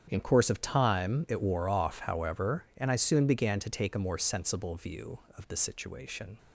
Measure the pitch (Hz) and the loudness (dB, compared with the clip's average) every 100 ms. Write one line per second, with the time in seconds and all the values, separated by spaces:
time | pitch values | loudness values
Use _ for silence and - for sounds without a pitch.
0 | - 98 - 131 - 104 - 143 123 95 | -4 -4 4 6 6 0 0 2 4 2
1 | 92 131 165 113 98 87 92 98 78 - | 0 -2 -2 0 0 0 0 0 0 -4
2 | - 82 80 80 98 160 - - 131 123 | -4 -2 -2 -2 -2 -2 -6 -6 -2 2
3 | - 151 143 131 110 101 113 - 101 104 | 4 4 4 2 2 0 -4 -4 -2 -2
4 | 95 85 - 95 87 90 90 85 - 95 | -2 0 0 0 -2 -2 -4 -6 -8 -10
5 | - - - - - - - - - - | -10 -14 -16 -18 -6 -2 -2 -4 -12 -12
6 | 135 - 98 110 - | -12 -10 -12 -14 -20